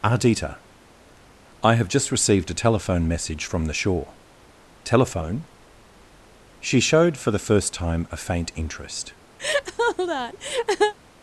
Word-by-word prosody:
"Ardita, 110 -4 +2 1.0
I 115 +1 +6
have 115 0 +1
just 140 -1 +1
received 105 -6 +4
a 90 - -6
telephone 95 -5 +1
message 80 -2 -3
from 85 -3 -3
the 75 - -3
shore" - - -2 0.7
"Telephone?" 110 - 0 1.1
She 125 - +3
showed 160 +3 +5
for 125 -2 -1
the 105 - 0
first 100 0 +2
time 85 -1 -3
a - - -9
faint 85 -2 -4
interest. 80 -1 -8
100 Hz, 110 wpm, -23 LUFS, 85-120 Hz, 1.1 s, I